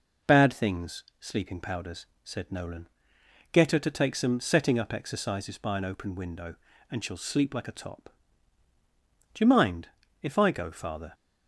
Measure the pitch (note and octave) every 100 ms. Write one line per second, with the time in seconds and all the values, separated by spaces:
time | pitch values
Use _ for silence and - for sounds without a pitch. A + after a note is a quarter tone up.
0 | _ _ - C#3+ C#3 - A2 F2 E2+ -
1 | _ _ - G#2+ F2+ F2+ - F2+ F2 E2+
2 | - _ - - F#2 F2+ F2 E2+ E2 _
3 | _ _ _ _ _ E3+ D3+ D#3 D3+ -
4 | C#3 - C3 B2 - E3 C#3+ A#2+ G#2+ G#2+
5 | - G#2+ - G2 - - A2 G2 F#2+ F#2
6 | G2+ F#2 F2+ E2+ E2+ D#2+ _ _ _ A#2+
7 | - F#2 - D3 C#3 B2 - - - -
8 | - _ _ _ _ _ _ _ _ _
9 | _ _ _ - A3 B3+ A#2 E2+ - _
10 | _ _ D3+ G3+ G3+ C3+ E2+ - E2+ D#2
11 | D#2 - _ _